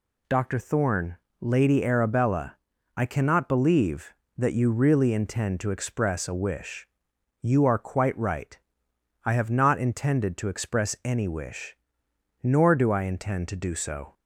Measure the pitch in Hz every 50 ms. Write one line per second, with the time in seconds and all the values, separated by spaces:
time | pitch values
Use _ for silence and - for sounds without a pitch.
0 | _ _ _ _ _ _ 135 127 131 _ 131 120 - - - 151 147 131 110 92
1 | 85 87 87 _ _ _ _ _ - 120 123 131 139 139 143 135 90 123 123 120
2 | 117 110 107 127 127 113 95 82 71 64 - _ _ _ _ _ _ _ _ -
3 | 127 - - 143 135 147 160 175 143 _ 135 127 127 156 175 156 107 85 73 76
4 | - - _ _ _ _ _ - 120 120 - 117 120 120 113 113 131 147 156 139
5 | 135 123 110 107 107 - - 120 110 98 92 87 - 104 98 - - - _ -
6 | 113 101 90 87 - - 90 92 98 98 82 67 - - - - - _ _ _
7 | _ _ _ _ _ _ _ _ - 113 131 143 143 131 117 107 _ - - 135
8 | 131 131 - - 113 101 82 73 60 _ - _ _ _ _ _ _ _ _ _
9 | _ _ _ _ _ 113 113 123 113 110 120 127 135 143 143 - 127 123 113 -
10 | - 147 139 131 107 95 87 - - 101 92 - - - - 117 104 - - _
11 | _ 120 123 120 107 92 80 80 71 62 - - - - - _ _ _ _ _
12 | _ _ _ _ _ _ _ _ - 123 131 147 165 170 165 131 127 113 104 98
13 | 95 95 92 87 - 107 101 90 87 - 98 90 95 92 82 - - - 76 71
14 | 71 - _ _ _